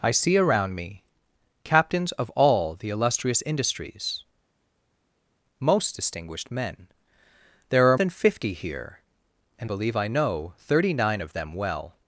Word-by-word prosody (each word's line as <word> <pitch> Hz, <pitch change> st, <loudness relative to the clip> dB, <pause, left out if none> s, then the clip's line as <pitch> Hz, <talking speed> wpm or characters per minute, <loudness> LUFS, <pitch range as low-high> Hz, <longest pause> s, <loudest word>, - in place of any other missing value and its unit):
I 115 Hz, -, +3 dB
see 170 Hz, +10 st, +4 dB
around 105 Hz, -, +3 dB
me 90 Hz, +2 st, -11 dB, 0.6 s
captains 170 Hz, +3 st, +3 dB
of 125 Hz, -3 st, -5 dB
all 135 Hz, -, +4 dB
the 105 Hz, -, -9 dB
illustrious 120 Hz, +3 st, +1 dB
industries, 150 Hz, -5 st, -3 dB, 1.3 s
most -, -, +2 dB
distinguished 85 Hz, +5 st, -6 dB
men; 120 Hz, -7 st, -7 dB, 0.8 s
there 130 Hz, 0 st, +7 dB
are 130 Hz, -, +6 dB
than 185 Hz, +5 st, +1 dB
fifty 185 Hz, -, 0 dB
here, 85 Hz, -, -10 dB, 0.6 s
and 115 Hz, -1 st, -9 dB
believe 110 Hz, +2 st, -4 dB
I 105 Hz, 0 st, 0 dB
know 115 Hz, -, -2 dB
thirty 165 Hz, +6 st, +2 dB
nine 110 Hz, -7 st, 0 dB
of 80 Hz, -1 st, -12 dB
them 75 Hz, +1 st, -8 dB
well. 90 Hz, -3 st, -6 dB
115 Hz, 135 wpm, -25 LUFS, 95-145 Hz, 1.3 s, there